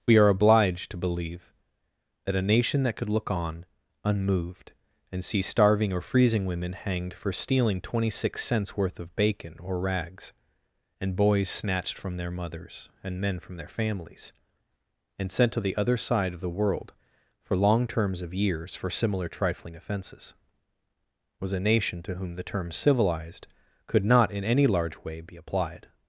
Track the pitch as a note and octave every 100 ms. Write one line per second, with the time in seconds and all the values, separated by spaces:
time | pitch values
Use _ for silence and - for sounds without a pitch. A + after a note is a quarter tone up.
0 | - A2 G#2 G2 G#2+ A2+ G2+ F2+ - F2+
1 | F2+ F2 E2 E2+ _ _ _ _ _ _
2 | _ _ - F#2+ F#2+ A2+ A#2+ C#3+ B2+ -
3 | G#2+ G#2+ - F#2 E2 E2 E2 _ _ _
4 | G#2+ G2+ G2 F#2+ E2+ F2+ - _ _ _
5 | _ F#2 - G2 F#2 - G#2 G#2+ G#2 F2+
6 | - B2+ B2 A2 F#2+ F2 F2 F#2 G#2 F2+
7 | F2+ - G2+ - - C3 A#2 F#2+ - A#2
8 | A2+ - G#2 - - A2+ G2 - F#2+ -
9 | E2+ - G#2+ G#2 E2+ D#2+ F2 F#2 F#2+ F#2
10 | E2 F#2 - _ _ _ _ _ _ _
11 | G2 F2+ G#2 G2+ F#2+ - G2+ F#2 - -
12 | F#2+ F2+ F2 F2+ F2 D#2+ E2 - - _
13 | F#2+ F2+ G2+ F#2 - F2 - - A2 G2
14 | E2+ - - _ _ _ _ _ _ _
15 | _ - F#2 - A#2+ A2+ G2 G#2 G#2 B2
16 | - A2+ F#2 F2 F2+ F2 G#2 F2 - _
17 | _ _ _ _ _ F#2 G2+ A2+ A#2+ A#2+
18 | G2+ F2+ F2 F#2 G2+ D#2+ E2 - F#2 -
19 | G#2+ F#2+ F2+ - F#2 E2 F2 E2+ - G2+
20 | G2 - - - _ _ _ _ _ _
21 | _ _ _ _ F#2+ F#2 G2+ A2+ - F2
22 | E2 F2+ F#2 F2 - G2+ F2 - C#3+ C3
23 | G2 D#2+ D#2+ - - _ _ _ - G#2+
24 | G2+ B2 A2+ G2+ G2+ B2+ C#3 F#2 E2 -
25 | - D#2+ E2 E2 - G2 E2 E2+ - _